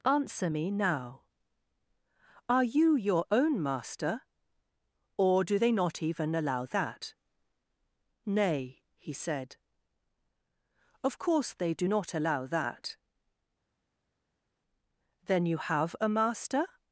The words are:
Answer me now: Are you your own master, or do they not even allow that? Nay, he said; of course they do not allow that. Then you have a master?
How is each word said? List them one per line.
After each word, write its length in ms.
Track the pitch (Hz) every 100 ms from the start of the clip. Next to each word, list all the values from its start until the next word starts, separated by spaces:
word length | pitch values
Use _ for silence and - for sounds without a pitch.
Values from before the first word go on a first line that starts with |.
Answer 460 | 254 294 262 - 175
me 240 | 156 170
now: 540 | 202 196 147 123 131 _ _ _ _ _ _ _ _ _ _ _ - -
Are 160 | 254
you 320 | 247 277 320 285
your 300 | 196 175 -
own 320 | 220 311 247
master, 600 | 143 131 - - 151 240 _ _ _ _ _ _ _ _ _ -
or 260 | 190 185
do 160 | 185 202
they 140 | 233
not 280 | 220 175 -
even 320 | 160 165 156
allow 320 | 160 151 127 127
that? 480 | - 113 117 - _ _ _ _ _ _ _ _ _ _ _ 220
Nay, 580 | 202 196 147 127 - _ _
he 160 | -
said; 460 | 139 - 143 131 - _ _ _ _ _ _ _ _ _ _ _ _ _ _
of 140 | 269 -
course 360 | - 311 -
they 200 | - 170
do 160 | 165 180
not 260 | 208 180
allow 320 | 160 160 143
that. 520 | 131 160 127 - - - _ _ _ _ _ _ _ _ _ _ _ _ _ _ _ _ _ _ _ _ _ _
Then 200 | - 185
you 120 | 175 165
have 400 | - 151 165 -
a 80 | 214
master? 580 | 214 226 226 - 262 339 _ _